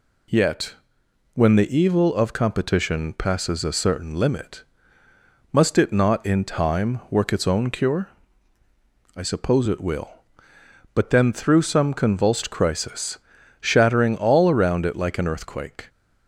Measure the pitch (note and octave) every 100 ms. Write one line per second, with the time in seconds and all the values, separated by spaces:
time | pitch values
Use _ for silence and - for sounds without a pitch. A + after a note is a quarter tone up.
0 | _ _ _ A2+ F#2 D2+ - - _ _
1 | _ _ _ - A2+ G#2+ G#2 C3+ F#3 F3
2 | E3+ G2+ A2+ - A2+ G2 - F#2 - D#2+
3 | D#2+ - G2 F#2 - E2+ D#2+ - F#2+ D#2
4 | D#2+ D#2 C3 A2+ - - _ _ _ _
5 | _ _ _ _ _ C3+ D#3 - D#3 G2+
6 | G2 A2+ G2+ G2 G2 - D#2+ E2+ G#2+ B2
7 | - G#2 G2+ G#2 - F#2+ B2+ - C3 D#3+
8 | F#3+ _ _ _ _ _ _ _ _ _
9 | _ - F2+ F#2 - C3 A#2 - F2+ D2
10 | - - _ _ _ - - _ _ -
11 | - B2 B2 - - D#3 D#3 D#3 C#3+ C3+
12 | A#2 G2 G#2 A#2 - - E2+ D#2 - -
13 | - - _ _ _ _ - B2 A#2 A#2+
14 | A#2 A2 G#2+ D3 F3+ C3+ F2+ F2 E2+ E2
15 | F2+ F2+ E2+ D#2 - C#2 C#2+ - - _
16 | _ _